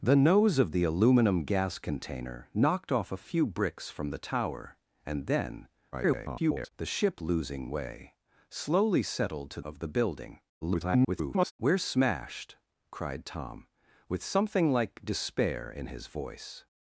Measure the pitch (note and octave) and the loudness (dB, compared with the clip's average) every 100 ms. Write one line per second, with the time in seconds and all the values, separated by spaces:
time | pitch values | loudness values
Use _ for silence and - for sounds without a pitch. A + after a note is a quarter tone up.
0 | G#2 C#3 C#3+ G3+ G#3+ C3+ F#2+ F2 E2+ E2 | 6 6 8 6 4 4 2 2 2 6
1 | A#2 B2+ A2 F#2 D2 G2 F#2+ - - C#2+ | 6 8 6 2 2 0 0 -4 -4 -4
2 | - C2+ B1 A#1+ - - C#3+ F3+ - B2 | -4 -8 -6 -10 -6 2 2 2 -2 -2
3 | G2 F#2+ - E3 C3 - F#2 - - - | -2 -8 -4 0 0 0 -2 -2 -14 -6
4 | D2 C#2+ - B2+ G2+ B1+ A1+ - _ _ | -6 -6 -4 -4 -4 -6 -12 -18 _ _
5 | - D2 C2+ C#3+ C#2+ A1 - _ _ C3 | -6 -6 0 -2 -2 -8 -14 _ _ -2
6 | D#3+ C3 - B1+ D#3+ C#3 A2+ - E2+ - | 0 0 -4 -2 -2 -2 -8 -8 -8 0
7 | G3+ - E2 E2+ C#2+ C#2 B1 D2 B1 A1 | -2 -2 0 0 0 -6 -6 -6 -6 -10
8 | - _ _ _ _ - - F3 A3 E3+ | -18 _ _ _ _ -10 0 2 4 2
9 | - - G#2 D2+ C#2+ - D2+ D#2 D#2+ G2+ | 0 -4 -4 -4 -8 -10 -10 -8 -4 0
10 | A2 D2 A1+ - _ _ E2 F2+ F2 B2+ | 0 -2 -12 -16 _ _ -2 0 4 4
11 | B2 F2+ D2 F#3+ F3+ _ B2 F#3 - B2+ | 4 2 0 2 0 _ 0 0 0 2
12 | C3 D2+ A#1+ - - - _ _ _ - | 2 0 -6 -14 -16 -20 _ _ _ -6
13 | D#2 C#2 - D#2+ B1 A1+ - _ _ _ | -6 -6 -8 -8 -8 -10 -18 _ _ _
14 | _ F2+ - F#3+ G#3+ G3 E3 B2+ A2+ - | _ -4 0 0 2 2 4 4 0 -6
15 | G#2 F#2+ - - G2+ B1 A#1 A1+ B1 B1 | -4 -4 -2 0 0 0 -6 -8 -8 -8
16 | - D2+ C2 G#1 - - _ _ | -8 -8 -8 -10 -16 -18 _ _